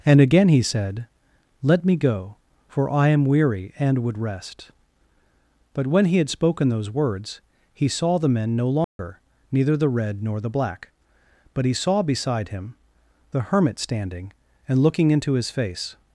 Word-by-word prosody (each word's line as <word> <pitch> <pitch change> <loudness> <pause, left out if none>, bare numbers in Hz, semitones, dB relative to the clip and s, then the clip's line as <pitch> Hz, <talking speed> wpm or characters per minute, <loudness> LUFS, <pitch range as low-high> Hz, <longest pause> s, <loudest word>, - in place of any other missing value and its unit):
And 145 -1 +8
again 165 +8 +7
he 140 -6 +6
said: 105 0 -3 0.6
Let 170 +6 +3
me 185 -1 +4
go, 105 - -2 0.3
for 135 -1 -2
I 145 0 +3
am 150 -2 +4
weary 135 -9 +1
and 135 -3 +1
would 120 -2 -4
rest. 105 -5 -9 1.0
But 135 -1 -3
when 190 +8 +4
he 185 +1 +2
had 160 -6 +1
spoken 165 -3 +1
those 110 -3 -4
words 110 -7 -4 0.3
he 140 - -1
saw 170 +6 0
the 155 -4 +1
men 115 -2 0
no 120 +2 0
longer, 135 - -4 0.3
neither 135 +3 +2
the 150 -1 +1
red 110 -5 -3
nor 110 -1 -4
the 115 +1 -6
black, 120 -8 -4 0.6
but 135 - -2
he 130 - +2
saw 185 - +1
beside 125 - -2
him 105 +3 -11 0.6
the 135 - -2
hermit 175 - +1
standing 95 -5 -7 0.3
and 130 -1 +2
looking 160 0 +4
into 145 -2 +1
his 120 -4 -1
face. 100 -9 -5
130 Hz, 170 wpm, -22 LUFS, 110-150 Hz, 1.0 s, And